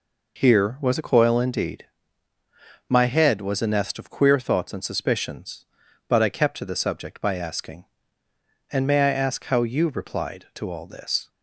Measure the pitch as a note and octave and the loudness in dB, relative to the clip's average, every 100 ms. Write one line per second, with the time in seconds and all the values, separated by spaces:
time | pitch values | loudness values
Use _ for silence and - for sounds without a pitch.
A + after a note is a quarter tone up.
0 | _ _ _ - C3 G#2+ G2+ B2+ C3 B2+ | _ _ _ 2 6 6 4 -2 -2 -2
1 | - A#2+ A#2 A#2+ B2+ A#2+ E2 - - _ | 4 4 6 2 0 -2 -4 -6 -16 _
2 | _ _ _ _ _ _ - - _ B2+ | _ _ _ _ _ _ -20 -20 _ 2
3 | B2 C#3 D#3 G2+ G2 G2+ A2 G#2 F#2+ - | 2 4 2 2 -2 -2 0 0 -2 -8
4 | - - C#3 C#3 - G2 F2+ F#2+ - G2+ | -14 2 4 4 2 -2 -2 -10 -8 -4
5 | - A2+ - D2 - - _ _ _ _ | -2 -2 -4 -10 -14 -20 _ _ _ _
6 | _ A#2 G#2+ - D3 - F#2+ F2+ G#2 D#2+ | _ 2 2 2 -2 -2 -8 -4 -4 -6
7 | - - G#2 F#2 E2+ - - D#2+ _ _ | -10 -6 -4 -4 -6 -8 -12 -18 _ _
8 | _ _ _ _ _ _ _ C#3 C3+ C#3+ | _ _ _ _ _ _ _ -2 0 2
9 | C#3 C3+ C3+ - - B2 A#2+ C3 E3 B2 | 2 0 -4 -6 -2 0 0 -2 -2 -4
10 | - F2+ D2+ F#2 - - G2 E2+ F2 - | -6 -6 -6 -10 -18 -10 -8 -8 -10 -14
11 | - - - _ | -8 -8 -8 _